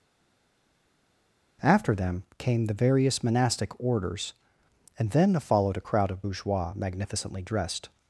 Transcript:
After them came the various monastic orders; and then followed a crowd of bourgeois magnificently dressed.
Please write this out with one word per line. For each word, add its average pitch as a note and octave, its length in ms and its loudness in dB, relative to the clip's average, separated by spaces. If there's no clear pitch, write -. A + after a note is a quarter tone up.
After E3 320 4
them F#2 300 -2
came A#2 280 0
the G#2+ 80 -2
various C3 480 2
monastic A#2+ 560 0
orders; G2+ 540 -4
and A2+ 120 -2
then F3+ 300 4
followed G2 360 2
a G2+ 100 -8
crowd G2 280 2
of F#2+ 100 -8
bourgeois F#2+ 560 -4
magnificently G2 680 -6
dressed. F#2 460 -6